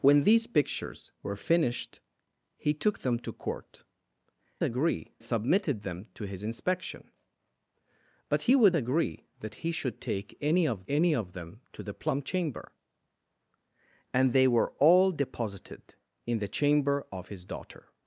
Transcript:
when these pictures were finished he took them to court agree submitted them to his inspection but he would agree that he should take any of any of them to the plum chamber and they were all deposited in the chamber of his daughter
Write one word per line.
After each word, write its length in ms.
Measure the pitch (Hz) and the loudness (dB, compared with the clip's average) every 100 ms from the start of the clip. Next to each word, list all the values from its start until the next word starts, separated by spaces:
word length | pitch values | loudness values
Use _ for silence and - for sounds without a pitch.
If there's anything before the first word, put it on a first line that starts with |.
when 220 | 135 147 | 6 6
these 240 | 156 226 - | 6 2 4
pictures 640 | 151 - - 71 - - _ | 0 0 -6 -8 -10 -18 _
were 140 | 107 | -6
finished 640 | 101 - 170 131 120 - - _ _ _ _ _ _ | -6 0 2 2 -2 -10 -18 _ _ _ _ _ _
he 160 | 151 | -2
took 240 | 151 214 208 | 0 0 0
them 200 | 131 117 | -2 -2
to 120 | - | -4
court 520 | - - - - - _ _ _ _ _ _ _ _ | -6 -4 -6 -10 -20 _ _ _ _ _ _ _ _
agree 520 | 151 120 160 90 - _ | -2 0 0 -2 -8 _
submitted 600 | - 113 117 190 196 110 | -4 -2 2 0 0 -4
them 240 | 101 87 110 | -4 -6 -10
to 120 | - 101 | -8 -6
his 180 | 95 | -4
inspection 680 | 104 113 - 180 - - - _ _ _ _ _ _ _ _ _ _ _ _ | -6 -4 -4 -4 -6 -14 -18 _ _ _ _ _ _ _ _ _ _ _ _
but 140 | 147 | -2
he 120 | - 269 | 2 4
would 200 | 214 | 4
agree 520 | 151 120 151 113 - _ _ | 4 0 0 0 -6 _ _
that 220 | 107 - | -10 -6
he 80 | 165 | -6
should 320 | - 131 113 | -2 -4 -4
take 340 | - 98 101 - | -4 -4 -4 -6
any 260 | 147 175 160 | 0 2 2
of 180 | 101 95 | -2 -2
any 260 | 147 175 | 0 2
of 180 | 139 92 | 0 -2
them 280 | 92 82 98 _ | -8 -10 -12 _
to 100 | - | -8
the 100 | 98 | -8
plum 300 | - - 135 | -4 -2 -2
chamber 480 | - 185 170 - - _ _ _ _ _ _ _ _ _ _ _ _ _ _ | -2 -2 -2 -6 -12 _ _ _ _ _ _ _ _ _ _ _ _ _ _
and 220 | 127 131 | 0 2
they 140 | 131 131 | 4 4
were 260 | 120 104 _ | 4 0 _
all 320 | 151 180 190 | 6 6 4
deposited 800 | 156 139 - 110 98 - - - _ _ _ | 0 -4 -2 -6 -6 -12 -14 -16 _ _ _
in 140 | - 117 | -4 -2
the 80 | 101 | -2
chamber 580 | - 143 147 143 139 - | -2 2 2 0 -4 -4
of 160 | 95 - | -10 -8
his 180 | 95 | -12
daughter 440 | 92 82 - - _ _ | -8 -8 -8 -18 _ _